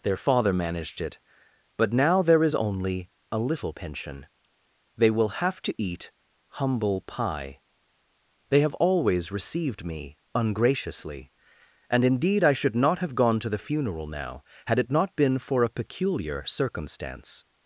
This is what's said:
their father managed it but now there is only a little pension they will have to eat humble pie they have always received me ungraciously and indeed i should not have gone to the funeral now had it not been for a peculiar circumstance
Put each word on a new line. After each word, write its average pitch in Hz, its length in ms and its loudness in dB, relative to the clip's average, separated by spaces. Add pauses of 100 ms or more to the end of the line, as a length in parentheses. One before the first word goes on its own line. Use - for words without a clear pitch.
their 98 140 2
father 120 380 4
managed 85 480 -2
it 78 180 -6 (580)
but 110 160 2
now 156 280 2
there 160 220 4
is 151 120 2
only 95 560 -2 (220)
a 110 80 -2
little 120 340 -4
pension 76 540 -10 (720)
they 113 140 6
will 110 320 0
have 185 200 -4
to - 140 -4
eat 90 340 -6 (380)
humble 110 520 0
pie 73 580 -6 (920)
they 143 120 6
have 147 140 0
always 117 560 2
received 113 540 -4
me 78 320 -8 (160)
ungraciously 107 960 -2 (580)
and 123 140 2
indeed 151 400 2
i 147 100 6
should 127 220 0
not 143 240 2
have 147 160 -6
gone 117 240 4
to 110 100 -4
the 101 100 -2
funeral 104 480 -4
now 67 360 -8 (240)
had 117 100 2
it 120 140 0
not 165 240 0
been 131 240 2
for 127 240 2
a 117 60 2
peculiar 110 760 -4
circumstance - 1000 -6 (200)